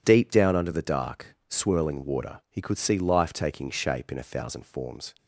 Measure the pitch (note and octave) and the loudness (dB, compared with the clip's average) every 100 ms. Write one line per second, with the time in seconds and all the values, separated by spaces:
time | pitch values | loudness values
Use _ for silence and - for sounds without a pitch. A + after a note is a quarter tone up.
0 | - A2+ - A2 F#2+ F2+ E2+ D#2+ D#2 C#2+ | 8 6 6 4 6 4 0 -4 -2 -2
1 | C2 - - _ _ - G#2 E2+ D#2 C#2+ | -4 -10 -18 _ _ -4 0 0 0 -4
2 | C#2 C2+ - - _ - - G#2 - G2+ | -4 -4 -4 -14 _ -10 -4 -4 0 0
3 | F2+ F2 E2+ - D2+ - C#2 - - B1+ | 4 4 2 -2 -4 -4 -8 -4 -2 -4
4 | - C2 C2 C2 A#1+ B1 - C#2 B1+ - | -6 -12 -8 -8 -8 -12 -10 -10 -10 -10
5 | - _ | -16 _